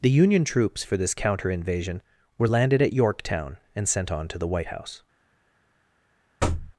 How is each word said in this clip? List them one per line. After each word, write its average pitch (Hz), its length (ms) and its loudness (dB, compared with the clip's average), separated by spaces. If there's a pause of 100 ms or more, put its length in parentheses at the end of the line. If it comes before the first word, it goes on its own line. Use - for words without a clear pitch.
The 131 80 4
Union 175 340 6
troops - 400 -2
for - 140 -2
this 92 160 -2
counter 98 380 -2
invasion 87 500 -4 (380)
were 117 80 4
landed 127 360 4
at - 120 2
Yorktown 98 640 -2 (180)
and 101 100 -4
sent 92 240 -2
on 80 200 -4
to - 80 -10
the 85 100 -2
White 85 200 -2
House. - 340 -14 (1800)